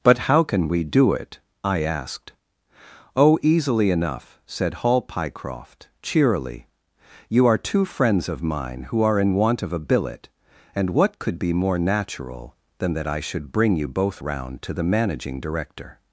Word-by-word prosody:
"But 125 0 +8
how 155 +5 +6
can 95 - 0
we 85 +1 0
do 75 - +4
it?" - - -7 0.3
I 95 -5 0
asked. 75 -4 -5 0.8
"Oh, 150 +4 +7
easily 140 - +3
enough," 85 -6 -4
said - - -4
Hall 120 0 +3
Pycroft, 65 -10 -9
cheerily. - - 0 0.6
"You 125 +3 +5
are 115 -2 +5
two 195 -1 +1
friends 115 - +1
of - - -6
mine 65 -6 -5
who 110 -1 +1
are 110 -1 +3
in 100 -1 +2
want 110 +4 +2
of 85 - -5
a 85 - -2
billet, 75 - -1 0.5
and 100 -2 -1
what 90 - +2
could - - -4
be 85 -1 -1
more 90 +1 +1
natural 85 -10 -4 0.2
than 90 -2 -1
that 80 -1 -5
I 75 +1 -2
should 70 -1 -7
bring 110 -3 +3
you 75 -2 -2
both 95 -2 -3
round 65 -3 -7
to - - -7
the 85 - -2
managing 95 -10 -1
director?" 75 +1 -8
90 Hz, 170 wpm, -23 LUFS, 75-110 Hz, 0.8 s, But